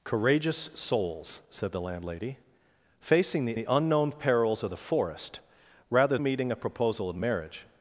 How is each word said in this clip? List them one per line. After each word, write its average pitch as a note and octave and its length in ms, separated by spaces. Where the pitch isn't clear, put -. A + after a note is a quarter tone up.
"Courageous D3 680
souls," F2 760
said - 220
the F#2 80
landlady. F2 580
"Facing E3 460
the A2+ 120
the A2+ 140
unknown D3+ 440
perils A#2 520
of G2 60
the F2+ 60
forest, F2+ 640
rather C3 300
meeting C3 320
a A2+ 40
proposal A2 540
of F2 60
marriage." F#2 520